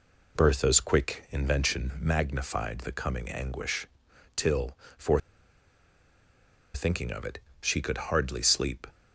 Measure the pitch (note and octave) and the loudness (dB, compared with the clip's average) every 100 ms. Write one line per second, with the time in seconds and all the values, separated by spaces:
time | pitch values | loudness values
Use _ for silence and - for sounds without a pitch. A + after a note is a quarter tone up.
0 | _ _ _ - D#2 C#2 C2+ C2+ - D2+ | _ _ _ 4 4 6 4 4 4 2
1 | - - - C#2 C2+ C#2+ C#2 - B1+ C2+ | 2 -10 -8 -4 0 2 2 -2 -4 -2
2 | D#2 D#2+ C#2+ C#2 - G#1+ A1 A1+ - - | 0 2 0 -4 -4 -4 -4 -6 -8 -4
3 | C#2+ B1 A1+ - C2 B1 - - - _ | -4 -4 -6 -6 -6 -6 -4 -6 -8 _
4 | _ - - - E2 C#2+ B1+ - - - | _ -20 -10 -2 2 0 -2 -10 -20 -6
5 | - D2+ - _ _ _ _ _ _ _ | 2 2 2 _ _ _ _ _ _ _
6 | _ _ _ _ _ _ _ - - F2+ | _ _ _ _ _ _ _ -4 -2 -2
7 | A#1+ G#1 G#1 - - - - D#2 C#2+ - | -4 -6 -8 -10 -18 -6 -2 -2 -2 -4
8 | - D#2+ C2+ C2 - - C#2 A#1 - _ | 0 2 2 0 2 2 0 -4 -14 _
9 | _ | _